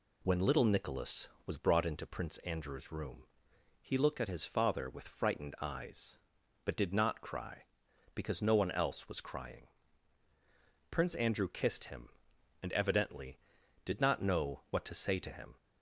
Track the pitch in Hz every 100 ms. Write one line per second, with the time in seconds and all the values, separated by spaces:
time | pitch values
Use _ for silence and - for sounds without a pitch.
0 | _ _ - 90 98 147 117 98 - 65
1 | 64 - - _ - 76 92 82 82 76
2 | - - 82 - 90 82 71 67 - 78
3 | 71 65 - _ _ _ _ _ - 131
4 | 147 - 104 87 - 110 113 - 65 71
5 | - - 107 - 73 - 73 131 120 -
6 | - - _ _ _ _ - 92 95 101
7 | 110 - - 64 - - - _ _ _
8 | - - 101 92 104 110 90 - 78 -
9 | - 73 - 69 62 58 - _ _ _
10 | _ _ _ _ _ _ _ _ _ -
11 | 175 - 117 107 92 - 123 - - 65
12 | 60 - _ _ _ _ 92 - 98 98
13 | 104 - 65 - _ _ _ _ - 104
14 | 135 123 98 90 71 69 _ 92 - -
15 | - 95 - - - - _ _